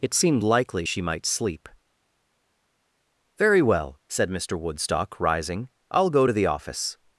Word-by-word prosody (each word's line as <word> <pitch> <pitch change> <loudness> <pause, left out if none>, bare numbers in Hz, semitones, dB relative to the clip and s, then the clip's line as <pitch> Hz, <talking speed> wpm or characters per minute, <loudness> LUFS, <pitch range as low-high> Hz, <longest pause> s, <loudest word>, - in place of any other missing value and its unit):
It 130 - -1
seemed 155 - +4
likely 110 -5 +1
she 90 +4 -2
might 80 -2 -5
sleep. - - -2 1.7
"Very 210 -2 +6
well," 75 -5 0
said - - -1
Mister 95 0 -4
Woodstock, 80 -3 -4
rising. 85 +8 -2 0.2
"I'll 185 0 +3
go 140 -4 +5
to 125 - +4
the 105 -3 +1
office. 75 - -4
100 Hz, 140 wpm, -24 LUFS, 85-130 Hz, 1.7 s, Very